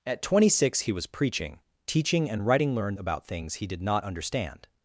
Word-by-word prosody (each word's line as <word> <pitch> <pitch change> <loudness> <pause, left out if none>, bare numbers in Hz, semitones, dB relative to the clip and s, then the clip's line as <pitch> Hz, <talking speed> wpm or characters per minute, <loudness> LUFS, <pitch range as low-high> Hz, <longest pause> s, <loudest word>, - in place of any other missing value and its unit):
At 125 -2 -5
twenty 205 +3 +6
six 140 - +4
he 115 - -2
was 90 -6 -4
preaching, - - -3 0.3
teaching 160 0 +1
and 105 -6 -5
writing 135 +3 +3
learned 100 -4 -3
about 95 -1 -6
things 80 -2 -7
he 105 - -7
did 95 -2 -8
not 105 +1 0
understand. 90 -5 -6
105 Hz, 200 wpm, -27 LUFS, 95-145 Hz, 0.3 s, twenty